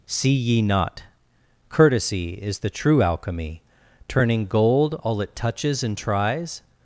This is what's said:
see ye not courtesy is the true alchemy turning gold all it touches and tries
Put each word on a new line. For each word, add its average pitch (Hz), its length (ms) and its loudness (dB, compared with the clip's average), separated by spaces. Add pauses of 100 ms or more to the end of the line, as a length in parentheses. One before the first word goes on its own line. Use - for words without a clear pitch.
see - 240 0
ye 120 300 2
not 98 420 0 (640)
courtesy 104 720 2
is 101 180 -6
the 107 100 -4
true 147 320 2
alchemy 82 600 -2 (460)
turning 117 380 0
gold 123 580 2
all 110 180 -2
it 98 140 -8
touches 131 480 -4
and 107 140 -4
tries 113 640 -4 (240)